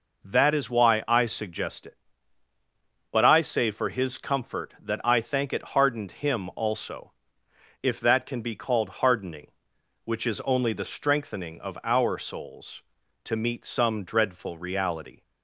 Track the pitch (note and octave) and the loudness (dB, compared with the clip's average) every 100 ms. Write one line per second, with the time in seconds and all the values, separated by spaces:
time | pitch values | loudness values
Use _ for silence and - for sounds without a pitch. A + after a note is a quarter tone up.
0 | _ _ G2+ A#2+ C#3+ D3+ B2 A#2+ A#2+ A2 | _ _ 0 4 4 2 0 4 6 4
1 | - A#2+ A#2 - G2+ F2+ F2 - - _ | 2 2 2 -2 -6 -4 -6 -6 -16 _
2 | _ _ _ _ _ _ _ _ _ _ | _ _ _ _ _ _ _ _ _ _
3 | _ A2+ A#2+ D#3+ D#3 C3+ A#2 G#2 G#2 B2 | _ 4 8 6 4 0 0 0 -4 0
4 | C3 - - C#3 A#2 F#2 D#2+ - G2+ G#2+ | -2 -4 -2 -2 -2 -8 -8 -12 -4 -2
5 | A#2+ A#2+ - C#3 C#3 A#2+ - C#3 C#3 A#2 | 2 0 2 -2 -2 -6 -2 2 2 0
6 | G2 - D3 A#2 F2+ - A2 G#2+ - C#2+ | -8 -4 -2 -2 -4 -2 -2 -2 -6 -10
7 | - _ _ _ _ _ _ _ C3+ A2+ | -12 _ _ _ _ _ _ _ -2 2
8 | A#2+ B2+ - A#2+ A#2 G#2+ - A#2+ G#2 - | 4 4 2 -6 -4 -6 0 0 0 2
9 | C3 A#2 F#2+ D2+ - _ _ _ _ _ | 2 2 -2 -10 -14 _ _ _ _ _
10 | - A2+ B2 G2+ - B2+ B2 G2+ F#2+ - | -6 -2 -2 -2 0 2 2 -2 -6 -2
11 | D3 D3 - G2 E2+ D#2+ G2 F2+ A2+ B2 | 0 0 -2 -8 -8 -8 -10 -8 0 2
12 | A#2 F2+ - F2 C#2+ C2+ - - _ _ | 2 0 -4 -8 -10 -14 -16 -18 _ _
13 | _ _ - A2 A#2 A#2 - - A#2+ G#2+ | _ _ -4 -2 -2 -4 -4 0 2 0
14 | F#2+ A2 G#2+ F2+ F#2+ E2 F2+ F#2+ F#2+ E2 | -2 0 0 -2 -10 -8 -4 -2 -2 -4
15 | C2+ B1+ _ _ | -8 -18 _ _